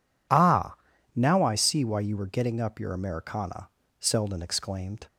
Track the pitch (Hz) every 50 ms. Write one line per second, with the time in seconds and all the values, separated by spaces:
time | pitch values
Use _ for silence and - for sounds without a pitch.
0 | _ _ _ _ _ _ 139 151 175 175 147 101 - - - _ _ _ _ _
1 | _ _ _ 120 123 143 180 196 175 120 110 104 - - - 156 131 110 107 104
2 | 104 104 107 101 101 95 - 123 120 120 117 113 117 110 - - 104 95 90 90
3 | 95 95 85 80 - - - 107 101 85 - - 92 _ _ _ _ _ _ _
4 | - - - 113 107 101 98 85 85 - - - - - 95 95 92 95 104 107
5 | - _ _